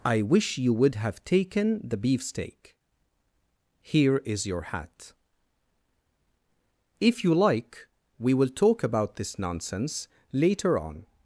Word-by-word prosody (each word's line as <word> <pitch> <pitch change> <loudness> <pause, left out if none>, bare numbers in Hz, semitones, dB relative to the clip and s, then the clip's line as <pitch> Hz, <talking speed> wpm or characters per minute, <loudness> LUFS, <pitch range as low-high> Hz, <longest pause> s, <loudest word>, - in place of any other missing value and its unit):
I 110 -3 +2
wish 195 - +2
you 125 -2 +2
would 135 +4 +3
have 105 0 -6
taken 205 +4 +1
the 115 - -5
beefsteak 125 +4 -4 1.1
here 135 -3 +3
is 105 -3 -3
your 90 -3 -5
hat. - - -11 1.9
If 235 +1 +3
you 175 -3 +4
like, 180 - +1 0.3
we 125 +3 +2
will 135 0 +3
talk 210 - +3
about 110 -3 -1
this 100 - -8
nonsense 95 - -5 0.2
later 175 +5 +2
on. 80 -1 -10
130 Hz, 125 wpm, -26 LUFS, -, 1.9 s, you